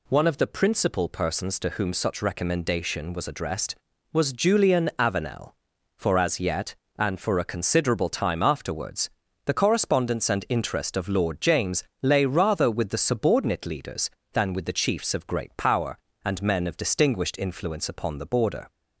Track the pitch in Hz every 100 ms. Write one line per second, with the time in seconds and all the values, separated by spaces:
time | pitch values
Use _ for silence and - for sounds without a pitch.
0 | _ 139 160 143 - - 196 226 180 -
1 | 85 - 82 - 92 - 87 - 92 90
2 | - - 101 - 87 87 85 87 85 82
3 | 80 87 82 73 78 95 - - _ _
4 | _ 156 143 123 175 208 196 175 165 -
5 | 117 92 76 50 - _ _ _ _ _
6 | 110 92 87 - 90 82 - - _ -
7 | 107 92 - 92 85 87 - 165 139 104
8 | 90 - 95 82 110 147 - 78 50 -
9 | - _ _ _ - - 202 226 - 139
10 | 120 117 - 101 - 117 - 85 - 98
11 | 90 98 82 76 - 151 95 92 - _
12 | 131 143 135 143 202 202 135 110 107 110
13 | - 120 151 247 202 90 82 73 - -
14 | - _ _ - 98 92 90 90 - 85
15 | - 92 - 85 62 - 135 104 73 -
16 | _ _ 104 92 101 95 87 - - -
17 | 147 98 87 - 95 - 87 78 - -
18 | 85 73 73 123 110 67 - _ _ _